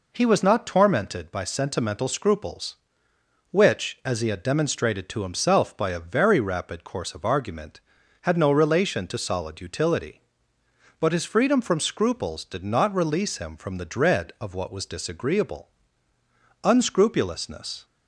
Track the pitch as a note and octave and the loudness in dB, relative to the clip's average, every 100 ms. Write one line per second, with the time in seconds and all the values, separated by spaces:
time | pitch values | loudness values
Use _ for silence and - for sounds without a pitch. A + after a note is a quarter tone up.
0 | _ - A#3+ G3+ F#3 A3+ - F#3 G#3 C3 | _ 0 4 6 6 4 2 4 6 4
1 | F#2 F2+ E2 G2+ F#2 - C#3 C#3+ A2 G#2 | 0 -8 -6 -6 -4 -4 -2 0 -2 -2
2 | C3 - G3+ G#3 F2 - - - _ _ | -4 0 0 0 -2 -8 -12 -12 _ _
3 | _ _ _ _ _ F3+ G3 A2 - - | _ _ _ _ _ 4 6 4 -6 -8
4 | C3+ A2+ A2+ G2 B2+ D3 D3 - A#2+ G2 | -4 -2 -2 -2 0 0 0 0 -2 -2
5 | F2+ A2+ F#2+ F2 - F#3+ A2+ - G2 F2 | -6 -6 -6 -2 2 2 0 -4 -4 -4
6 | E2 C3 G#3 F3+ G2 F2+ - E2+ - F#2+ | -4 0 4 4 2 -4 -6 -12 -8 -8
7 | E2 E2+ G2 C#3+ A2+ D#2+ D#2 - _ _ | -8 -6 -2 -2 -2 -10 -14 -18 _ _
8 | _ _ - F3 D3 C#3+ D#3 D#3+ G3 - | _ _ -2 4 4 6 4 4 2 -4
9 | F2+ A2+ - F#2 D#2 D#2 F2+ - D#3+ C#3 | -6 -6 -2 -4 -4 -10 -12 -2 0 0
10 | D#2 - _ _ _ _ _ _ _ _ | -4 -16 _ _ _ _ _ _ _ _
11 | D#3+ E3 - G#3+ C4 C#4 - E3 - - | 0 0 0 0 2 2 2 -2 -2 -2
12 | A3 A#3+ F2+ D#2+ - F#2 G2 A#2 G#3 F#3+ | -2 0 -6 -6 -10 -8 -2 0 0 0
13 | D#3 D#3 G3+ - D#2+ D#2+ G2+ F2+ F2 A2+ | -2 -2 -4 -6 -10 -10 -8 -8 -8 0
14 | D#3+ A#2+ E2+ - G#2+ F#2 F#2 G2 - E2 | 2 2 -2 -12 -10 -8 -8 -8 -10 -10
15 | - E2 B2 G3+ D#3+ C#2+ - _ _ _ | -10 -6 -2 -2 -2 -8 -14 _ _ _
16 | _ _ _ _ _ _ F3+ B3 A3+ - | _ _ _ _ _ _ 4 4 4 4
17 | G#3+ - F#2+ E2 - - - - - _ | 4 4 -2 -6 -10 -12 -12 -14 -18 _